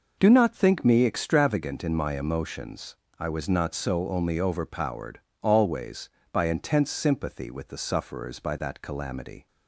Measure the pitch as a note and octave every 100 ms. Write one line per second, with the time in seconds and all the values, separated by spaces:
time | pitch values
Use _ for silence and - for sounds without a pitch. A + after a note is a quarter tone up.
0 | _ _ G3 B3+ A#3 - F#3+ F#3 A#2+ A#2
1 | B2 - - D3+ C#3+ G#2 D2 C#2 E2 D#2+
2 | D2+ C#2 D2 E2 E2 - A1 G#1+ - _
3 | _ _ E2 D#2+ D#2+ F#2 E2 - - F2
4 | F2+ F2+ E2+ E2 F#2+ E2+ D#2+ - C#2+ A1+
5 | A1+ - _ _ G#2+ A2 G2 C#2 A1+ A1+
6 | - _ _ G2+ E2 E2 - D3+ C#3+ -
7 | D3+ C3+ D2 - A#1 B1+ - D2 - E2+
8 | - C2 A#1+ - D#2 D2 D2 - - C#2+
9 | C#2 C2 B1 G1+ _ _